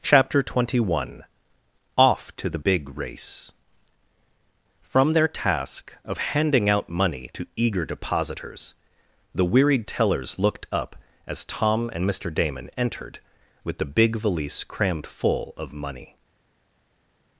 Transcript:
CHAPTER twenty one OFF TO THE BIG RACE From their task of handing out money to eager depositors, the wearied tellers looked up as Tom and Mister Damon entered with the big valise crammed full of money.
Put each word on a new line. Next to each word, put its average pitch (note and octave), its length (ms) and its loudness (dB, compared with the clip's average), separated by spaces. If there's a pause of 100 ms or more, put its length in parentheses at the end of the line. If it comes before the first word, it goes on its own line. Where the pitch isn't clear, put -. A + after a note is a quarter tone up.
CHAPTER C#3 380 4
twenty A#2+ 540 0
one A#1+ 280 -4 (720)
OFF B2+ 400 4
TO - 140 -4
THE D#2 100 -2
BIG D2+ 400 0
RACE - 540 -8 (1300)
From C#3 320 2
their D#3 140 4
task - 680 -2 (120)
of - 280 -6
handing C#3+ 360 4
out G#2 200 2
money E2+ 440 -2
to - 140 -8 (100)
eager G#2 300 0
depositors, - 880 -4 (600)
the F#2 100 2
wearied B2+ 420 4
tellers E2+ 520 -2
looked G2+ 320 0
up D#2 260 -4 (300)
as - 200 -6
Tom A2+ 480 0
and F2 100 -2
Mister F#2+ 240 -2
Damon D#2 480 -2
entered B2 440 -4 (440)
with E2 140 -4
the D#2 80 -2
big A2+ 300 2
valise F2 480 -2
crammed F2 420 -2
full C#2+ 500 -2
of C#2+ 160 -8
money. C#2+ 460 -10 (1200)